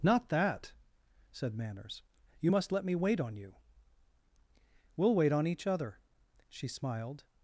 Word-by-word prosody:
"Not 235 +7 +5
that!" 175 +5 +1 0.6
said 120 -4 -5
Manners. 110 -2 -8 0.4
"You 170 - +4
must 195 0 +3
let 195 0 0
me 180 -1 +1
wait 195 +6 +2
on 110 -3 -3
you!" 100 -2 -14 1.4
"We'll 215 +6 +5
wait 155 -4 +5
on 150 +2 +3
each 175 +4 -3
other," 150 - -2 0.5
she 135 - -8
smiled. 125 +2 -6
155 Hz, 145 wpm, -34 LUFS, 115-190 Hz, 1.4 s, Not